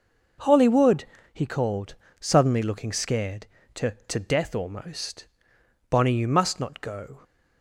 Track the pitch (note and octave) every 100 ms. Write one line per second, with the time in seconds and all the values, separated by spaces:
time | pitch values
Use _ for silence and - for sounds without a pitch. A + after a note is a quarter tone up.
0 | _ _ _ _ - C#4+ B3 B3 C4+ D#3+
1 | - - _ - D3 - A#2 G2+ G2 -
2 | _ _ - D3+ C3 A#2 G#2+ G#2 A2 -
3 | - A#2+ G2 G2+ - _ _ - A#2+ -
4 | - A#2 G2 C#3 E3 A2+ F#2 G2+ F3 -
5 | - - - _ _ _ _ _ _ B2
6 | B2 A#2 A#2 D#3 F3+ - C#3 - A2+ G2+
7 | A#2 C3+ _ _ _ _